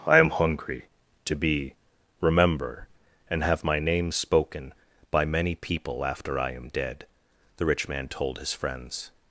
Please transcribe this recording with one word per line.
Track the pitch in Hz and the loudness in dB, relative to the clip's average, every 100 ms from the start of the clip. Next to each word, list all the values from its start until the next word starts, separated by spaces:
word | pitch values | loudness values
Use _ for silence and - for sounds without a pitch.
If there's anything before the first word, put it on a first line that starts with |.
"I | 76 80 | 8 6
am | 78 | 6
hungry | - 82 76 - 64 - _ _ _ | 4 0 0 -6 -10 -12 _ _ _
to | - | -6
be | 76 78 73 67 - _ _ _ _ | 0 0 0 -4 -14 _ _ _ _
remember | 82 85 87 78 62 60 - - _ _ _ | 4 6 6 4 -4 -10 -18 -20 _ _ _
and | 85 | -2
have | 80 82 | 0 0
my | 80 76 | 0 0
name | 80 85 85 | 0 0 0
spoken | - - 82 76 80 65 - _ _ _ | -4 2 2 2 -10 -14 -18 _ _ _
by | 76 | 0
many | 76 80 87 | 2 0 -2
people | 82 - 85 - 62 | -4 -4 -4 -4 -4
after | 69 67 - 67 | -4 -4 -6 -4
I | 65 | -4
am | 64 62 | -6 -8
dead," | - 65 69 - _ _ _ _ _ | -6 -6 -8 -18 _ _ _ _ _
the | |
rich | 80 73 - | 0 0 -2
man | 69 67 | -6 -8
told | - 69 65 | -4 -6 -4
his | 71 | -8
friends. | - 71 64 64 - - _ _ | -6 -6 -6 -12 -12 -14 _ _